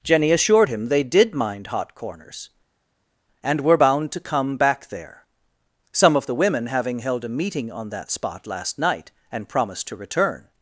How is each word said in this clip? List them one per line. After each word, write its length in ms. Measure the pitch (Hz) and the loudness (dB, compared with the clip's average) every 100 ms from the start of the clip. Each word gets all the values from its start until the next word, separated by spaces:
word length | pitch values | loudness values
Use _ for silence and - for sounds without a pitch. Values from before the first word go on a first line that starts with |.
Jenny 280 | - 160 151 | 4 2 4
assured 380 | 165 - 214 190 | 2 4 4 4
him 200 | 110 117 | 0 0
they 160 | 143 | 0
did 300 | 131 175 226 | 2 4 4
mind 340 | 156 110 101 98 | 0 -4 -6 -6
hot 260 | 110 90 | -6 -6
corners, 560 | - 110 76 - - - _ _ _ _ _ _ _ _ _ | -10 -12 -12 -18 -18 -20 _ _ _ _ _ _ _ _ _
and 180 | 135 151 | -4 0
were 160 | 143 165 | 4 6
bound 360 | 135 143 151 | 6 4 -2
to 80 | 180 | -8
come 360 | - 147 135 135 | -4 -2 -2 2
back 300 | 139 135 - | 2 2 -8
there, 340 | 98 80 - _ _ _ _ _ _ _ | -12 -12 -20 _ _ _ _ _ _ _
some 240 | - 180 143 | 2 4 4
of 100 | - | 0
the 100 | 127 | 0
women 320 | 196 135 120 | 0 0 -2
having 320 | 127 123 123 | -2 -2 -4
held 240 | 123 123 | -4 -4
a 60 | 113 | -4
meeting 420 | 123 196 160 113 | -4 -4 -4 -6
on 180 | 98 107 | -8 -8
that 200 | 101 - | -10 -8
spot 380 | - 107 87 - | -6 -6 -8 -10
last 320 | 92 - - | -8 -8 -4
night 320 | 160 92 - _ _ | -2 -2 -10 _ _
and 180 | 117 104 | -10 -2
promised 400 | 139 107 92 - | -2 -2 -4 -10
to 80 | 98 | -10
return. 480 | 98 165 190 78 _ _ | -6 0 0 -2 _ _